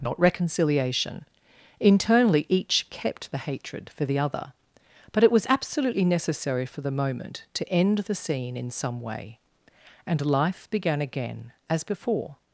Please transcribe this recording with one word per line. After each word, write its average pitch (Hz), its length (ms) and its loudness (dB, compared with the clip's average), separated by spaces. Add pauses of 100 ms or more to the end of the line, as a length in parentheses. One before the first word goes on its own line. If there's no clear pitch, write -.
Not 127 180 -4
reconciliation; 151 1040 0 (540)
internally 202 720 6
each - 400 0
kept - 420 -8
the 139 60 -6
hatred - 580 -8
for 151 100 -2
the 139 140 0
other, 139 340 -4 (580)
but 214 120 4
it 226 80 8
was 233 160 4
absolutely - 560 0
necessary 147 600 0
for - 160 -12
the 135 100 -2
moment 135 520 -4 (100)
to - 160 -6
end 196 300 4
the 202 160 -4
scene 123 400 -4
in 123 160 -6
some 120 300 -6
way, 110 380 -10 (680)
and 147 200 0
life 147 440 0
began 165 320 0
again 117 500 -6 (180)
as 165 140 0
before. 180 540 -4 (160)